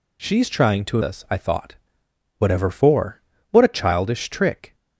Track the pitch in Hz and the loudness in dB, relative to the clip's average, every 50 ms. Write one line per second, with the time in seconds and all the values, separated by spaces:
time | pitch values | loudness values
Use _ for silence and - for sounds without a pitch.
0 | _ _ _ _ - - 190 233 254 - - - 139 110 101 98 101 - - 113 | _ _ _ _ -6 -2 0 0 0 -2 0 0 2 2 2 -2 -4 -4 -2 -2
1 | 107 71 98 - - _ 101 92 _ - 82 - - - - _ _ _ _ _ | -2 -4 -6 -12 -8 _ -8 -6 _ -4 -4 -4 -6 -14 -20 _ _ _ _ _
2 | _ _ _ _ _ _ _ _ 107 95 92 92 98 92 - - - 147 156 117 | _ _ _ _ _ _ _ _ 0 0 0 0 -2 -4 0 2 4 4 4 2
3 | - 101 - _ _ _ _ _ _ _ - 226 254 - - - - 90 87 87 | -2 -6 -12 _ _ _ _ _ _ _ 4 4 4 4 0 -2 0 0 0 0
4 | 98 101 123 - - - - - 196 170 - _ - - _ _ _ _ _ | 0 -2 -4 -6 -8 -12 -6 -2 -2 -2 -2 _ -18 -20 _ _ _ _ _